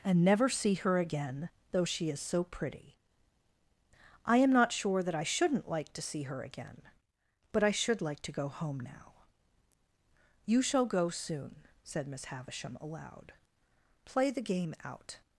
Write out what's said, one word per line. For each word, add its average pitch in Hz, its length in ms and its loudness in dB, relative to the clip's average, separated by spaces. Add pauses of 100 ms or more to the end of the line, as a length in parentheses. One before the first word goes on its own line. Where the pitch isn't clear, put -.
"And 180 200 6
never 208 260 6
see 208 260 0
her 185 220 0
again, 160 520 -4 (220)
though 180 140 2
she 165 260 -2
is 147 100 -6
so 175 240 -2
pretty?" - 540 -8 (1300)
"I 233 120 4
am 269 140 6
not 240 200 6
sure 190 320 0
that 180 120 -2
I 156 80 0
shouldn't 294 440 0
like 156 260 -4
to 165 80 -8
see 151 220 -6
her 131 180 -6
again, - 400 -12 (680)
but 208 120 2
I 208 80 4
should 220 300 0
like 147 200 -4
to 151 100 -10
go 143 160 -4
home 139 320 -6
now." - 340 -14 (1300)
"You 240 160 4
shall 254 240 4
go 175 240 2
soon," - 580 -8 (160)
said 143 240 -6
Miss 135 180 -10
Havisham, 131 560 -10
aloud. 151 520 -14 (720)
"Play 269 260 2
the 247 100 -4
game 180 320 -2 (100)
out." - 360 -12 (180)